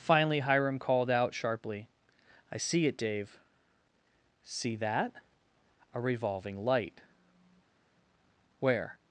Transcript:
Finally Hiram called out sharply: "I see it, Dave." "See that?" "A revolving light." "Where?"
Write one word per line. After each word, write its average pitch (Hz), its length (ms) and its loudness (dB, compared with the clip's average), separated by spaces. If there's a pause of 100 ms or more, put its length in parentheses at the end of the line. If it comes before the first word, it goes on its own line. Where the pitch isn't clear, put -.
Finally 156 380 4
Hiram 139 400 2
called 127 320 2
out 123 200 2
sharply: 110 560 -4 (640)
"I 120 60 -8
see 165 300 0
it, 120 100 0
Dave." 104 420 -4 (1040)
"See - 340 -6
that?" 113 340 -2 (800)
"A 123 80 -4
revolving 101 560 -4
light." 110 440 -2 (1600)
"Where?" 120 400 0 (120)